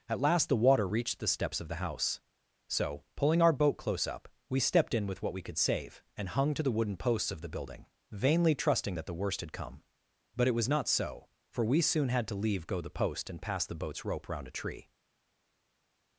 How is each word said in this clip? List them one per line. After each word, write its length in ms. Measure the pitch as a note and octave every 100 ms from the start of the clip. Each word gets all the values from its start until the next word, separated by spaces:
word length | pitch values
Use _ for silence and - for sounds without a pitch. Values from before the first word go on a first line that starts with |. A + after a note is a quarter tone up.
| -
At 100 | A2
last 300 | C#3 E3+ -
the 60 |
water 320 | A#2 B2 C3 F#2+
reached 340 | A2 - -
the 80 | D#2
steps 320 | - E2 -
of 80 | E2
the 160 | E2+
house; 380 | F2+ C#2+ - - _ _ _ _ _
so, 340 | - E2 D2 _ -
pulling 260 | C#3+ E3+
our 100 | E3+
boat 220 | C3+ D3
close 340 | - - F#2 -
up, 220 | B1 - _ _
we 100 | C3
stepped 360 | - F3 -
in 120 | A#2 G2+
with 160 | F#2+
what 120 | G2+
we 80 | F2+
could 160 | F2+ E2
save 440 | - G2+ C2 - _ -
and 140 | F#2+
hung 240 | B2 C#3+
to 80 | D3
the 100 | C#3
wooden 240 | A2 G#2+ F#2+
posts 360 | B2 A2+ -
of 100 | E2
the 100 | D#2+
building, 340 | E2 B1+ A1+ - _ _
vainly 440 | G2+ B2+ E3 E3+
trusting 420 | D3 - B2 -
that 140 | F2+ D#2
the 100 | E2+
worst 220 | G2 -
had 120 | D#2+
come; 300 | - C2 C2+ _ _ _ _ _ B2
but 100 | B2
it 80 |
was 140 | A#2+ A2
not 200 | D3 -
so, 420 | - E2+ B1 - _ _
for 140 | -
we 180 | A2 D3
soon 280 | E3 D#3 C3+
had 180 | B2 G#2+
to 80 | G2
leave 320 | A2 G2 E2+
go 120 | F#2
the 120 | E2
post 360 | - G2+ D2 -
and 140 | E2+
pass 240 | - F#2+ -
the 80 |
boat's 300 | D#2+ D#2+ D2+
rope 240 | G#2 E2 -
round 180 | D#2 B1+
a 60 |
tree. 360 | - G2+ A1+ - _ _ _ _ _ _ _ _ _ _ _ _